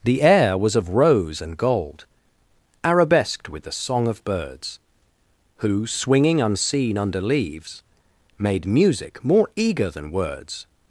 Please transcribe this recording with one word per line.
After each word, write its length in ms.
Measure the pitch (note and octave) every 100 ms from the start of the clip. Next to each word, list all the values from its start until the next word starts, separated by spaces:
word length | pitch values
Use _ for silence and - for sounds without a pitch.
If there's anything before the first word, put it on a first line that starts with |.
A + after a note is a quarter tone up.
The 200 | A#2+ B2+
air 340 | D3+ G3 A2+ F#2+
was 180 | G#2+
of 140 | A2 F2
rose 520 | G2+ D#3+ B2 E2 D#2
and 140 | E2
gold 500 | D#2+ B2 A#2 D2 D2 - _ _ _ _ _ _ _
Arabesqued 680 | E3 F3 D#3+ E3 A#2+ - -
with 140 | D2+
the 80 | -
song 360 | - - B2 A#2
of 160 | G#2+
birds 540 | - F#2+ C#2+ C2 - - _ _ _ _ _ _ _ _
Who, 280 | G#2+ G2+
swinging 560 | A2+ - B2+ C3+ D3+ E3
unseen 560 | A2 G2 - C#3+ B2 G2+
under 240 | G2+ F#2
leaves, 640 | G2 C#3+ F2 D#2 - - _ _ _ _ _ _
Made 260 | G2+ F#2
music 580 | E2+ A#2+ G3 B2 - -
more 260 | B2 G3+ -
eager 360 | - A3+ F3+ F#2+
than 180 | D#2 D2
words. 560 | F2+ E2 C2+ - - - _ _